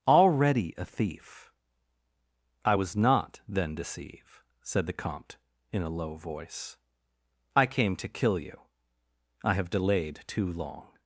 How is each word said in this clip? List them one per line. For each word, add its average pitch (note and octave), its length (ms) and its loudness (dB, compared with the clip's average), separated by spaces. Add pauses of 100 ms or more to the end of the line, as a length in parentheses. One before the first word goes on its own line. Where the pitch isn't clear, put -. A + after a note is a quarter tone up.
"Already C#3+ 680 6
a - 80 -6
thief! - 640 -6 (1120)
I G#2+ 100 4
was G2 220 0
not A2+ 540 2
then F2+ 260 -2
deceive," - 680 -12 (200)
said F2+ 240 -2
the - 60 -6
comte, - 440 -10 (360)
in G2 100 -2
a E2 60 -4
low D#2+ 280 -6
voice. D#2 600 -12 (800)
"I C3+ 100 6
came G#2+ 300 0
to G2 120 -10
kill G#2 300 0
you, - 220 -10 (800)
I G2 120 2
have F#2 160 -2
delayed F#2 560 0
too G#2 180 -2
long." E2 480 -8 (120)